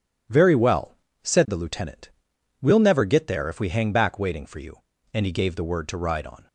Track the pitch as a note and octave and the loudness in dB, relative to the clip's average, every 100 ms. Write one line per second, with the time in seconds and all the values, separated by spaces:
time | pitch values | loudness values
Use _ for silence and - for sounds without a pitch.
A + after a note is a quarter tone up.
0 | _ _ _ A#2+ F#3 C3+ A#2+ E2+ - _ | _ _ _ 4 6 4 4 0 -4 _
1 | _ _ - - D3+ F2 E2+ - E2 - | _ _ 0 2 2 -2 -6 -8 -10 -12
2 | - _ _ _ _ _ C3 G#3+ G#3 D3 | -20 _ _ _ _ _ 2 4 4 4
3 | G2+ D3+ - F2+ D2 - G2+ A2+ A2 G#2+ | 2 0 0 -4 -4 -4 -4 -2 0 0
4 | G2+ - G2 D#2 D2 D#2+ C#2+ - _ _ | 0 -2 -4 -4 -12 -14 -16 -18 _ _
5 | _ A2+ G2 F2 F#2+ E2+ E2 E2+ D#2 F2+ | _ -4 -2 -2 -2 -2 -4 -4 -6 -6
6 | E2+ D#2 C#2 A#1 _ | -4 -4 -8 -18 _